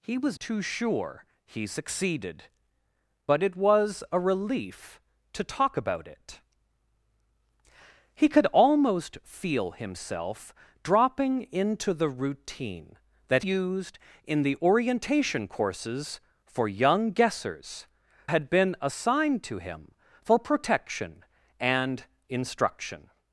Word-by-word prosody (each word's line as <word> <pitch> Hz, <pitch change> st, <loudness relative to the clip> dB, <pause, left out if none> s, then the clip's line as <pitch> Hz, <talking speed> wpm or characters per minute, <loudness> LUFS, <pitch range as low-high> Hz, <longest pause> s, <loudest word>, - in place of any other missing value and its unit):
He 240 Hz, +2 st, -4 dB
was 280 Hz, +1 st, -2 dB
too 220 Hz, -3 st, -4 dB
sure 225 Hz, +3 st, -3 dB, 0.2 s
he 110 Hz, -, -7 dB
succeeded, 155 Hz, -, -4 dB, 0.8 s
but 145 Hz, +4 st, +3 dB
it 195 Hz, -2 st, 0 dB
was 210 Hz, 0 st, +4 dB
a 180 Hz, -, +2 dB
relief 190 Hz, +7 st, -3 dB, 0.3 s
to -, -, -4 dB
talk 270 Hz, 0 st, 0 dB
about -, -, -3 dB
it. -, -, -19 dB, 1.7 s
He 305 Hz, -, +4 dB
could 300 Hz, +1 st, +6 dB
almost 260 Hz, -, +5 dB
feel 160 Hz, -9 st, -3 dB
himself 95 Hz, -6 st, -9 dB, 0.3 s
dropping 255 Hz, -, +3 dB
into 200 Hz, +1 st, -1 dB
the 160 Hz, -1 st, 0 dB
routine 130 Hz, -, -8 dB, 0.3 s
that 130 Hz, +6 st, +3 dB
used 190 Hz, -1 st, -3 dB, 0.3 s
in 150 Hz, -2 st, +1 dB
the 140 Hz, -1 st, +1 dB
orientation 240 Hz, -, +2 dB
courses 115 Hz, -, -5 dB, 0.2 s
for 120 Hz, -3 st, -2 dB
young 140 Hz, -, +3 dB
Guessers 230 Hz, +2 st, -1 dB, 0.4 s
had 155 Hz, -5 st, 0 dB
been 185 Hz, 0 st, +4 dB
assigned 245 Hz, -, +1 dB
to 110 Hz, -, -7 dB
him 85 Hz, -4 st, -12 dB, 0.3 s
for 225 Hz, +1 st, +6 dB
protection 220 Hz, -, -2 dB, 0.3 s
and 130 Hz, +1 st, 0 dB, 0.2 s
instruction. 125 Hz, -1 st, -4 dB
185 Hz, 110 wpm, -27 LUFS, -, 1.7 s, could